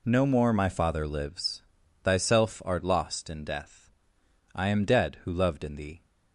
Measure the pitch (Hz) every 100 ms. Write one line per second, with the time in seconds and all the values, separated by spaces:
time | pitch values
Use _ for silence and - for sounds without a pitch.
0 | 123 123 139 127 120 104 95 - 82 78
1 | 76 73 73 - - - _ _ _ _
2 | 95 95 - 113 110 - - 87 87 87
3 | 80 - - 78 76 73 - - _ _
4 | _ _ _ _ _ - 98 104 95 123
5 | 80 - - 87 90 73 76 73 73 78
6 | _ _ _